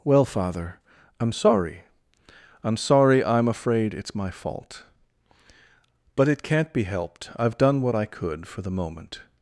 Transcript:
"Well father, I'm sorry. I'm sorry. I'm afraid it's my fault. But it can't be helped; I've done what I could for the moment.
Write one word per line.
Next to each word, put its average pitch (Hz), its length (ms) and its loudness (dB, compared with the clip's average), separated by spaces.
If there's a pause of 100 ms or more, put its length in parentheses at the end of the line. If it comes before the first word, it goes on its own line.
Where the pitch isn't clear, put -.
"Well 139 220 6
father, 90 540 -6 (400)
I'm 117 120 0
sorry. 92 520 2 (800)
I'm 110 120 0
sorry. 135 480 4
I'm 117 240 2
afraid 113 460 -2
it's - 220 -12
my 98 140 -4
fault. - 540 -12 (1300)
But 139 120 4
it 147 140 0
can't 156 320 -2
be 113 100 0
helped; 90 540 -8
I've 117 200 0
done 135 240 4
what 123 120 0
I 107 120 0
could 82 400 -8
for - 160 -12
the 92 80 -8
moment. 85 520 -8 (200)